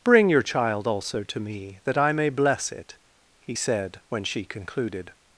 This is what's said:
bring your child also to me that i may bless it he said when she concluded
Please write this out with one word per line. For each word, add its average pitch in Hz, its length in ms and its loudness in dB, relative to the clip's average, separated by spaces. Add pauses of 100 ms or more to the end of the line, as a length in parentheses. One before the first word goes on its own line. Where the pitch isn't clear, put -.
bring 220 260 8
your 147 120 6
child 113 460 0
also 104 360 -2
to - 160 -8
me 98 460 -10
that 135 120 0
i 147 140 2
may 151 180 0
bless 139 420 0
it - 260 -16 (460)
he 120 120 -8
said 101 460 -2 (100)
when 110 140 -4
she 98 220 -6
concluded 98 680 -8 (260)